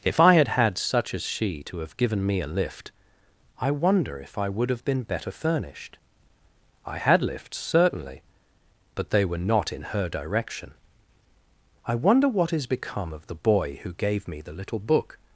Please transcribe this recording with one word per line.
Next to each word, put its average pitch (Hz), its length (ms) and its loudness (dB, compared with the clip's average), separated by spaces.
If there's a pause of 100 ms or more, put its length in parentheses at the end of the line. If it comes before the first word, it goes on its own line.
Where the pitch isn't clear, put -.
If - 160 2
I 180 140 10
had 156 160 8
had 110 280 2
such - 360 -2
as 90 100 -4
she 90 400 -4
to - 140 -10
have 80 200 -8
given 107 280 0
me 98 160 0
a 73 60 -4
lift, 85 440 -4 (680)
I 131 120 0
wonder 147 460 2
if 69 200 -10
I 101 120 0
would 110 220 -2
have 123 120 -4
been 131 200 -2
better 95 280 -4
furnished.' 135 680 -4 (880)
I 78 120 -8
had 160 240 2
lifts, - 360 -6
certainly, 82 680 0 (720)
but - 160 -4
they 101 140 4
were 85 120 -2
not 98 340 0
in 71 120 -8
her 95 260 -2
direction. 82 640 -4 (1120)
I 117 100 0
wonder 220 320 4
what 196 260 0
is 151 140 -2
become 95 460 -4
of 76 140 -12
the 82 80 -8
boy 82 480 2
who 90 100 -8
gave 104 340 -2
me 76 140 -8
the 76 120 -12
little 98 260 -8
book 120 400 -2 (160)